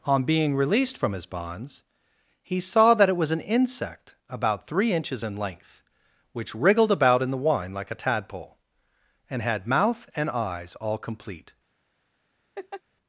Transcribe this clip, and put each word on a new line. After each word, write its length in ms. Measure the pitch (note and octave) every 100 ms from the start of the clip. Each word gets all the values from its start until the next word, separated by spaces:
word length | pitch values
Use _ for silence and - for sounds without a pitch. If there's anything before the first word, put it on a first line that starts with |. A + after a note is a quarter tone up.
On 180 | - C#3
being 320 | C3 D#3+ D#3
released 420 | C#3 C#3 A3 C4 -
from 160 | A2+
his 140 | G2 -
bonds, 560 | F2 E2+ F2 C3+ - _ _ _ _ _ _
he 180 | _ F#3
saw 360 | - A3+ A3+
that 140 | A3 F#3+
it 80 | F3
was 140 | D3+
an 100 | D#3+
insect 760 | - A#3+ B3+ - F#2 E2+ - _ _
about 380 | B2 A2+ G2+ -
three 260 | D#3+ A#3
inches 300 | E3+ E3 A#2+
in 140 | G#2+ G2+
length, 460 | G2+ F2 - - _ _ _ _ _
which 220 | A#2+ A2+
wriggled 380 | D3 D#3+ G#3+ A3
about 300 | F3 C3 B2
in 100 | C3
the 120 | C3
wine 300 | D3 B2+ F#2
like 160 | G2 G2
a 60 | A2+
tadpole, 600 | C#3+ A2+ G2 F#2+ E2+ _ _ _ _ _ _ _ _
and 140 | B2+
had 240 | A2+ G#2+ G2
mouth 420 | C#3 G#3 A#3 -
and 160 | - D3+
eyes 460 | A#2+ G#2 F2 F2 -
all 220 | A2 G#2+
complete. 560 | - G#2+ - E2+ - _ _ _ _ _ _ _ _ _ _ - F#4+ G4 _ _